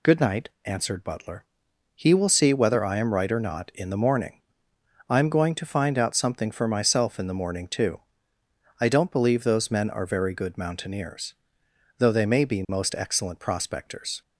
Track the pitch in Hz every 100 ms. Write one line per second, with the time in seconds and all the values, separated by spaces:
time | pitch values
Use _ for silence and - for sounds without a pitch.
0 | - 165 123 101 - _ - 98 - 95
1 | - 80 - 85 _ _ _ _ _ -
2 | 156 185 202 - 143 139 110 120 101 101
3 | 113 98 95 113 107 78 90 - 92 98
4 | 123 135 85 _ _ _ _ _ _ _
5 | - 123 151 156 156 156 160 147 143 131
6 | 117 - 127 120 110 - 113 104 104 127
7 | 117 - 92 95 87 87 90 - 104 -
8 | _ _ _ _ _ _ _ _ 120 139
9 | 180 135 120 120 120 110 - 107 107 104
10 | 92 95 95 92 92 - 87 87 92 101
11 | 85 - - _ _ _ _ _ _ _
12 | 120 110 104 127 143 98 95 95 95 -
13 | 95 - 92 87 - 87 - 73 - -
14 | - - _